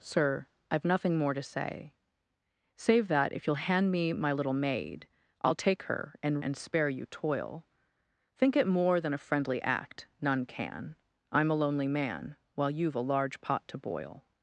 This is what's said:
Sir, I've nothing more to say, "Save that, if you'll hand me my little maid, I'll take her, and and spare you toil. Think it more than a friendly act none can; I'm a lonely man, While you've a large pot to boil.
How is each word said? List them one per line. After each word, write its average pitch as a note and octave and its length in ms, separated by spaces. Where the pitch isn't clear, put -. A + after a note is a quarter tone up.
Sir, C#3 440
I've D#3 120
nothing F3 320
more C#3+ 200
to C#3+ 80
say, - 500
"Save A3+ 340
that, C#3+ 240
if - 120
you'll D3 220
hand F#3 240
me E3+ 220
my D3+ 200
little C#3 200
maid, C3+ 540
I'll D#3+ 100
take F#3+ 300
her, - 400
and D3 180
and C#3 140
spare D#3 340
you C3 160
toil. C#3+ 580
Think C4 220
it F#3+ 100
more F3+ 340
than D#3 140
a C#3+ 120
friendly C3+ 360
act - 460
none C3+ 240
can; G#2 500
I'm D#3 220
a D#3 80
lonely C#3+ 280
man, C#3 500
While C#3+ 140
you've D3+ 260
a B2+ 160
large C3+ 300
pot - 260
to - 100
boil. D#2 460